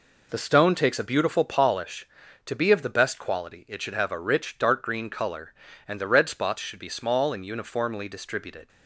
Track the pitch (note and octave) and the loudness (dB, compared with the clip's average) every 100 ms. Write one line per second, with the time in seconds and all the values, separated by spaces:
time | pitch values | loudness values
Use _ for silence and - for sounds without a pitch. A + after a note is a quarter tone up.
0 | _ _ _ A#2 - D3 E3+ F3+ C3+ - | _ _ _ -8 4 6 6 4 2 0
1 | G#2 C3+ D#3+ - D#3 - C3+ F#2+ E2+ - | 0 2 2 0 0 4 4 2 -6 -14
2 | - - - - - A2+ F3+ G3+ B2+ A#2 | -18 -20 -20 -20 -10 -2 4 4 4 2
3 | C3 - - F#2 E2+ E2+ - G#2 - G2+ | 2 0 -4 -4 -4 -16 -14 -10 -6 -2
4 | G2+ E2+ F#2 C3 - - A#2+ C3 - A2+ | -2 -2 0 0 -2 0 2 2 -2 -6
5 | A2+ - A2 D#2+ D#2 _ - - - G#2 | -6 -4 -4 -4 -14 _ -20 -20 -12 -6
6 | G2 B2 D#3 - G2 - - F#2 F2+ - | 4 4 4 -2 -4 -4 -8 -12 -12 -8
7 | A#2 B2 D3 A2 F#2 A2+ G#2+ A#2+ A#2 A2 | -2 0 0 -2 -6 -8 -6 -4 -2 -4
8 | G2+ F#2+ - G#2+ F#2 E2 D#2+ _ | -8 -10 -8 -8 -8 -16 -20 _